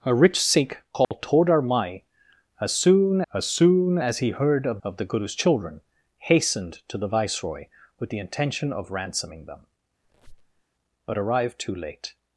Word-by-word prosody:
A 125 -2 +2
rich 175 +7 +6
Sikh 145 -5 +3
called 130 -2 0
Todar 160 +1 +4
Mai, 115 -8 -2 0.6
as - - -1
soon 190 +1 +5
as - - -3
soon 180 +1 +4
as 120 -7 -1
he 120 - 0
heard 140 +2 0
of 110 -4 -4
of 100 -2 -8
the 110 - -5
Guru's 105 0 -4
children, - - 0 0.4
hastened 105 - +1
to - - -7
the 105 +1 -4
viceroy 110 0 -3 0.3
with - - -8
the 110 - -6
intention 140 - -4
of 95 -2 -9
ransoming 90 -5 -6
them, - - -18 1.4
but 110 -2 -5
arrived 120 +3 -1
too - - -6
late. 90 - -11
120 Hz, 155 wpm, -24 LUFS, 100-155 Hz, 1.4 s, rich